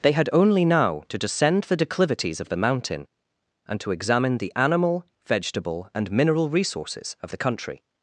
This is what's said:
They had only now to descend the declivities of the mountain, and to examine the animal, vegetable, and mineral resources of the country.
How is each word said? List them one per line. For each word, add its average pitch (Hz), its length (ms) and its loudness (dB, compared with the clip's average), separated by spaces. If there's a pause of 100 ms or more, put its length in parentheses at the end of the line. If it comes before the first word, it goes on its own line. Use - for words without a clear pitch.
They 143 120 4
had 147 200 2
only 190 320 4
now 127 440 2
to - 80 -6
descend 147 460 2
the - 120 -2
declivities 151 640 -2
of 90 100 -8
the 90 80 -2
mountain, 95 480 -2 (640)
and 104 140 -6
to 101 100 -6
examine 120 460 0
the 101 180 -4
animal, 175 500 0 (180)
vegetable, 92 680 -4
and 104 180 -4
mineral 156 380 2
resources - 720 -4
of 87 120 -10
the 92 60 -10
country. 104 460 -6 (200)